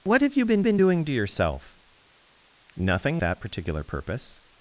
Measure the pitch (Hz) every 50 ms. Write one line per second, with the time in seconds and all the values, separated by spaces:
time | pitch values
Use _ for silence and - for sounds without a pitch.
0 | _ 190 226 262 277 277 285 277 247 220 220 202 190 226 208 196 190 185 180 170
1 | 156 151 139 117 101 101 - - 90 80 69 67 - - - - _ _ _ _
2 | _ _ _ _ _ _ _ _ _ _ _ _ _ - _ 82 90 95 90 90
3 | - 135 160 165 - 85 90 - - - - - 82 87 78 76 73 - - 69
4 | - - 92 131 - - - - _ _ _ _